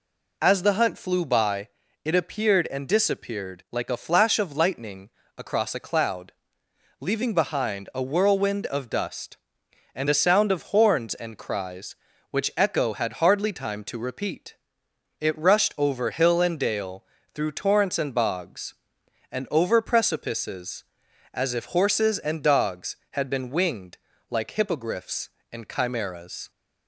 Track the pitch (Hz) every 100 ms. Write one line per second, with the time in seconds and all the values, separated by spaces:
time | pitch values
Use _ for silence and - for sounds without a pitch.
0 | _ _ _ _ 170 196 190 190 233 -
1 | - 180 147 120 107 101 104 _ _ _
2 | 151 175 175 - 220 190 156 139 135 214
3 | - 139 - 107 95 92 _ 120 127 123
4 | - 170 220 - 185 143 175 165 113 95
5 | 98 _ _ - - 117 107 131 - 160
6 | 127 92 92 _ _ _ _ _ _ _
7 | 151 214 240 170 143 143 120 98 98 131
8 | 131 156 202 196 196 202 196 139 123 113
9 | 87 - - - _ _ _ _ _ 117
10 | 139 147 180 185 214 180 - 202 220 151
11 | 113 - 113 110 - 107 92 92 - -
12 | _ _ _ 139 - - 196 156 120 104
13 | 117 113 170 196 208 185 127 104 104 117
14 | 123 - 202 147 - _ _ _ _ _
15 | _ _ 156 156 160 208 - - 147 123
16 | 120 123 170 170 180 160 123 104 95 92
17 | _ _ _ - 151 147 196 208 196 -
18 | 147 120 110 92 90 - - _ _ _
19 | _ _ _ 131 127 151 175 135 - 233
20 | 220 165 - 113 - 95 90 - _ _
21 | _ _ _ - 131 120 - 175 202 -
22 | 220 196 151 160 151 139 107 90 - -
23 | _ - 139 131 127 147 185 113 92 -
24 | _ _ _ 117 110 - 208 151 113 95
25 | - - - _ _ 117 110 - 123 123
26 | 98 87 87 - - _ _ _